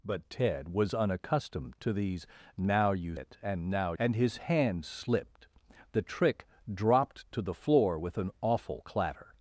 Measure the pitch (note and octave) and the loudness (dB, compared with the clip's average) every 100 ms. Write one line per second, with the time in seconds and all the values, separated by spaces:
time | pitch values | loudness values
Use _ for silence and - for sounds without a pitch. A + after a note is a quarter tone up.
0 | - F#2+ - - A#2+ C#2+ D2 F#2 G#2 A2+ | -4 -6 -6 -2 0 0 -4 0 0 2
1 | G#2+ F#2 - D3+ - F#2 B1+ - B2 G2+ | 0 0 -2 -2 -2 -8 -8 -6 -4 -2
2 | G2 F2+ - - - - F#2+ G2+ G#2 F#2+ | -2 -4 -8 -20 -16 -2 2 4 4 2
3 | E2+ E2 C2 - G2+ F#2+ F2 G2 F2+ E2+ | -4 -8 -12 -8 -6 -4 -2 0 -2 0
4 | A#2+ A2 B2 - - E3 B2+ F2 - - | 0 2 0 0 -2 2 2 0 -6 -10
5 | - A2+ - _ - _ _ - - A2 | -2 -2 -2 _ -20 _ _ -20 -4 -4
6 | - - E3 - - _ - F#2+ G#2+ B2+ | -4 2 2 2 -12 _ -10 0 4 4
7 | C#3+ - - - F#2 E2+ - D3 G2 D#2+ | 2 -8 -8 -4 -4 -4 4 6 6 2
8 | F2 G#2+ F#2 - A2 A#2 - B1+ - G#2+ | -2 -2 -4 -2 -2 0 -2 -10 -4 -2
9 | E2+ - - - | -2 -4 -18 -20